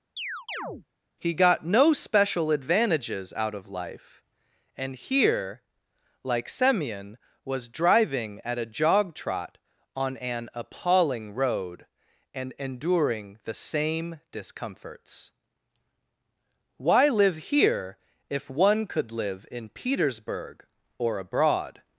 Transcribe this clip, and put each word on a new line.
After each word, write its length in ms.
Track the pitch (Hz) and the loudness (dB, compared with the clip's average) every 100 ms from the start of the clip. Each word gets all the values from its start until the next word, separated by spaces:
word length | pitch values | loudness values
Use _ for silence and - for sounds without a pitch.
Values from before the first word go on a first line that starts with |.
| _ - - - 932 831 784 302 - _ _ _ | _ -14 -10 -10 -10 -10 -8 -10 -16 _ _ _
He 140 | 170 | -4
got 320 | 156 180 170 160 | 2 4 4 2
no 260 | 208 311 | 4 6
special 580 | 302 - 208 202 180 156 | 4 2 4 4 0 0
advantages 840 | 147 131 185 226 156 117 101 92 - | 0 2 2 2 0 -2 -6 -6 -4
out 180 | 110 | -4
of 140 | 101 98 | -4 -8
life, 540 | 92 87 - - - _ _ _ _ _ - | -6 -6 -10 -18 -20 _ _ _ _ _ -8
and 180 | 135 131 | -8 -8
here, 680 | - 269 208 113 95 110 _ _ _ _ _ _ | -2 2 4 2 -4 -10 _ _ _ _ _ _
like 240 | 127 120 - | -2 -2 0
Semyon, 680 | - 262 226 135 101 101 107 _ _ | 2 2 2 -2 -6 -10 -18 _ _
was 240 | 135 135 117 | -6 -6 -4
driving 720 | 143 170 220 196 131 110 104 120 | 0 4 4 4 0 -4 -6 -6
at 120 | 120 | -4
a 80 | 117 | -4
jog 480 | 110 156 196 135 | 0 2 4 0
trot 440 | - - 92 87 _ _ _ _ - | -6 -4 -4 -6 _ _ _ _ -4
on 180 | 135 127 | -4 -4
an 300 | 127 120 117 | -6 -6 -6
appalling 800 | 120 - - 180 185 160 120 107 | -10 -12 -6 2 4 4 0 -6
road 520 | 104 135 107 92 87 - _ _ _ _ | -2 0 0 -4 -10 -18 _ _ _ _
and 200 | 127 131 - | -10 -10 -6
enduring 800 | 135 123 151 180 143 110 101 104 | -8 -4 0 2 2 0 -6 -12
the 100 | - | -8
same 680 | 110 - 151 156 160 170 160 _ | -6 -2 0 0 -2 -6 -10 _
discomforts. 1000 | 107 - - 113 95 85 76 - - - _ _ _ _ _ _ _ _ _ _ _ _ _ _ _ | -10 -10 -8 -10 -10 -14 -14 -12 -10 -10 _ _ _ _ _ _ _ _ _ _ _ _ _ _ _
Why 320 | 135 214 294 | 4 6 6
live 260 | 220 196 160 | 6 4 2
here 640 | - 285 185 110 95 - _ _ _ | 0 4 4 2 -6 -12 _ _ _
if 200 | 139 - | -6 -4
one 360 | 135 196 214 220 | 4 4 4 0
could 260 | 165 120 | -2 -2
live 340 | 113 104 95 107 | -2 -2 -4 -8
in 160 | 123 110 | -10 -10
Petersburg 960 | - 254 247 151 110 - 95 76 73 _ _ _ _ | -8 -4 0 0 -2 -6 -6 -8 -14 _ _ _ _
or 200 | 117 104 | -2 -2
abroad? 640 | 92 123 156 107 71 - _ | -2 2 2 2 -2 -12 _